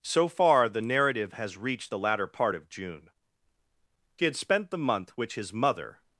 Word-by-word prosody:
So 165 +1 +2
far 165 -8 +6
the 110 0 -4
narrative 125 -4 +1
has 105 -4 -8
reached 125 +3 -5
the - - -5
latter 105 +1 0
part - - -1
of - - -11
June. 90 -5 -12 1.1
He 170 - +2
had 155 -5 0
spent 195 -1 0
the 185 - -5
month 105 - -1
which 115 -2 -5
his 100 -3 -8
mother. 110 - -1
115 Hz, 185 wpm, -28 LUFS, 105-155 Hz, 1.1 s, far